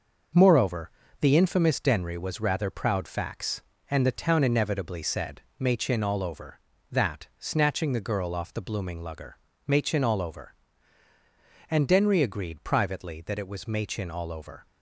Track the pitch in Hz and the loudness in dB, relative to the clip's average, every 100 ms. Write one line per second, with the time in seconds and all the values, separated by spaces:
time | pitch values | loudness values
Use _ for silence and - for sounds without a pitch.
0 | _ _ _ 165 190 151 98 87 82 _ | _ _ _ 6 8 8 4 -2 -10 _
1 | _ - 143 147 185 185 165 - 139 107 | _ 0 4 6 4 4 2 2 2 2
2 | 87 87 92 - 107 95 101 - 120 98 | 0 -4 -6 -2 -2 0 -2 -2 0 0
3 | 87 - 90 - - - _ _ _ 139 | -2 -6 -6 -8 -8 -10 _ _ _ 2
4 | 127 - - 160 131 120 104 95 85 87 | 2 0 0 2 4 2 0 -2 -4 -6
5 | 82 101 80 71 _ _ 131 123 - 117 | -4 -4 -6 -10 _ _ -2 -2 0 0
6 | 104 101 90 80 71 - _ _ _ 127 | 0 0 -4 -6 -14 -16 _ _ _ -2
7 | 95 76 - _ - 156 151 - 151 123 | -2 -4 -18 _ -4 0 0 0 -2 -2
8 | 101 101 90 87 87 - 95 104 92 85 | -2 -2 -2 -4 -6 -8 -6 -4 -4 -6
9 | 85 80 73 - _ _ - 143 - 156 | -8 -10 -14 -18 _ _ 0 0 2 0
10 | 127 104 87 73 - _ _ _ _ _ | 2 0 -2 -8 -16 _ _ _ _ _
11 | _ _ _ _ _ - - 156 139 185 | _ _ _ _ _ -20 -2 0 4 4
12 | 208 190 120 101 87 78 - 131 98 92 | 4 2 2 -2 -6 -8 -2 0 0 -4
13 | 87 80 82 101 95 98 - 107 104 - | -8 -10 -6 -6 -6 -8 -4 -4 -4 -6
14 | 90 85 85 80 - 71 _ _ | -6 -6 -6 -8 -10 -18 _ _